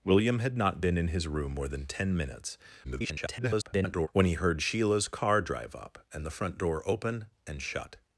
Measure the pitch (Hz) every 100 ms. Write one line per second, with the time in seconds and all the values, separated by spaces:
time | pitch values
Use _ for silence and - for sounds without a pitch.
0 | 95 98 113 120 127 123 98 85 90 87
1 | 85 82 80 76 69 69 69 69 69 -
2 | 95 90 69 58 - - - - - -
3 | 117 143 - - 123 110 - 98 92 87
4 | 80 98 92 85 90 80 - 110 110 104
5 | - - 107 104 95 62 57 62 - -
6 | _ 76 76 - 95 87 90 80 - 107
7 | 117 117 107 _ - 71 - - - -
8 | _